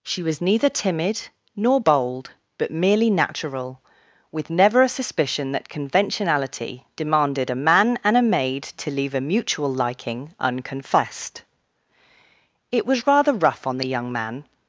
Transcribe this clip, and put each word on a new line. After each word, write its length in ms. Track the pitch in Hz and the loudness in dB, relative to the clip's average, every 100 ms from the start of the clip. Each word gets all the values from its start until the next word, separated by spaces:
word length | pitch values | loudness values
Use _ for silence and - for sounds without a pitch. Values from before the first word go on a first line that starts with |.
She 200 | - - | -8 -4
was 180 | 165 151 | -2 0
neither 280 | 175 226 277 | 2 2 2
timid 600 | - 196 165 175 220 - _ _ | 0 -2 0 -2 -4 -10 _ _
nor 240 | - 226 269 | -2 2 4
bold, 540 | 180 143 123 127 - _ _ - | 4 2 2 -6 -12 _ _ -6
but 140 | 147 | -4
merely 380 | 160 185 208 226 | 0 2 4 2
natural, 680 | 185 143 - 156 131 127 131 _ _ _ _ _ | 2 0 -2 -6 -6 -8 -12 _ _ _ _ _
with 180 | 160 151 | -8 -4
never 320 | 170 202 233 | 4 6 6
a 60 | 254 | 4
suspicion 640 | - 247 - 139 - 135 | 2 -4 -2 -2 -2 -2
that 160 | 139 - | -4 -6
conventionality 1200 | 151 139 185 196 - 190 143 135 - 117 123 _ - | -8 0 2 2 -2 0 0 -2 -6 -10 -10 _ -8
demanded 540 | 151 156 143 139 131 | 0 2 2 0 -2
a 60 | 123 | 0
man 420 | 151 180 220 240 | 4 4 4 2
and 120 | 208 240 | 2 4
a 60 | |
maid 420 | 240 170 131 135 - - | 4 2 0 -4 -10 -8
to 120 | - | -4
leave 240 | 139 139 | -2 -2
a 60 | 135 | -2
mutual 520 | 139 208 - - 143 | 0 -2 -2 -4 -2
liking 640 | 131 123 123 - 117 147 _ | 0 -2 -4 -8 -8 -10 _
unconfessed. 1000 | 135 123 - 139 - 165 - - - - _ _ _ _ _ _ _ _ _ _ _ _ _ | -2 -2 -6 -10 0 0 0 -8 -14 -16 _ _ _ _ _ _ _ _ _ _ _ _ _
It 140 | 247 - | -2 0
was 220 | 254 277 | 0 4
rather 260 | 285 285 | 4 4
rough 320 | 233 156 - 131 | 2 2 0 -6
on 120 | 127 | -4
the 100 | 131 | -4
young 240 | 123 123 | -4 -2
man. 320 | 120 113 123 147 _ | -4 -6 -8 -14 _